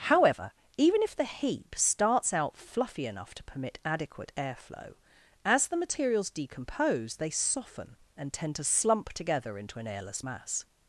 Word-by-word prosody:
However, - - +6 0.3
even 355 +9 +6
if 430 - -2
the 305 - 0
heap 270 0 -5
starts 225 +4 +5
out - - 0
fluffy 235 - -4
enough 100 -6 -10
to - - -13
permit 130 -2 -9
adequate 155 -1 -4
airflow, 135 -4 -8 0.5
as 255 +6 +6
the 345 - -3
materials 260 - 0
decompose 130 - -3
they 155 0 -3
soften 160 - -1 0.2
and 140 -2 -9
tend 155 -3 -4
to 150 - -5
slump 220 +8 +4
together 140 - -3
into 105 +3 -12
an 115 - -9
airless 100 +2 -7
mass. 130 -1 -4
155 Hz, 155 wpm, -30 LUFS, -, 0.5 s, However